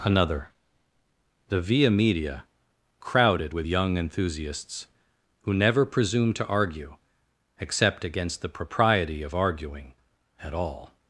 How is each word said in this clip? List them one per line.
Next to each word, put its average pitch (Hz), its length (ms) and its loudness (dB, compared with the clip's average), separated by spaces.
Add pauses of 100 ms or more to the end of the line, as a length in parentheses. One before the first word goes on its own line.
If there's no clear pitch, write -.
Another: 87 480 2 (960)
"The 95 120 0
Via 120 300 4
Media 87 540 0 (540)
crowded 90 540 2
with 82 160 -4
young 92 320 0
enthusiasts, 82 920 -6 (540)
who 101 120 -2
never 117 320 4
presume 113 480 0
to - 120 -4
argue, 80 500 -4 (640)
except - 440 0
against 87 380 -6
the - 60 -8
propriety 85 760 0
of 73 120 -10
arguing 73 600 -4 (480)
at 71 120 -10
all." - 420 -8 (140)